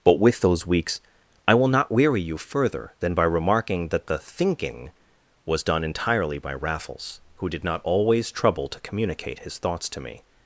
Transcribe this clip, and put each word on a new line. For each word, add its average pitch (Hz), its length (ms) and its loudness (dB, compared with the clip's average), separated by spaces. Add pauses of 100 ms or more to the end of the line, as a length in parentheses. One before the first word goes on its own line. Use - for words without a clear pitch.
But 82 160 8
with 117 220 6
those 87 240 2
weeks 87 340 -2 (480)
I 104 60 6
will 127 140 6
not 135 240 0
weary 120 320 2
you 80 140 -4
further 107 640 -4
than 87 120 0
by 85 120 4
remarking 87 640 0
that - 180 -2
the 78 100 -2
"thinking," 71 720 -4 (560)
was 82 160 0
done 80 220 0
entirely 80 560 -2
by 69 160 -8
Raffles, - 680 -8 (140)
who 92 140 -6
did 80 140 -6
not 82 200 -2
always 110 480 2
trouble 82 380 0
to - 100 -12
communicate 101 640 -6
his - 180 -12
thoughts 87 300 -4
to - 120 -10
me. 58 220 -14 (220)